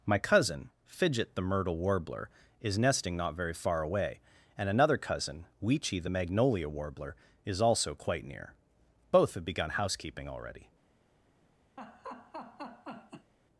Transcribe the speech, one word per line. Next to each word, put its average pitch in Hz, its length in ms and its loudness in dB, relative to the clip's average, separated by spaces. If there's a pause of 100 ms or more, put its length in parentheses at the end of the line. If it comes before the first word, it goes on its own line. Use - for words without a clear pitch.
My 104 120 4
cousin, 101 540 2 (120)
Fidget 135 520 0
the 95 60 0
Myrtle 92 360 2
Warbler, 82 520 -2 (300)
is 104 200 0
nesting 120 360 2
not 85 200 -2
very 85 180 -2
far 82 300 0
away, 82 360 -2 (380)
and 101 100 -2
another 127 300 4
cousin 76 480 -4 (160)
Weechi 104 400 0
the 85 80 -4
Magnolia 92 640 2
Warbler 73 460 -8 (300)
is 95 140 -4
also 110 340 4
quite 82 300 -4
near. 50 300 -14 (580)
Both 180 220 6
have 90 100 -6
begun 85 280 -2
housekeeping 78 560 -4
already." 60 420 -12 (3000)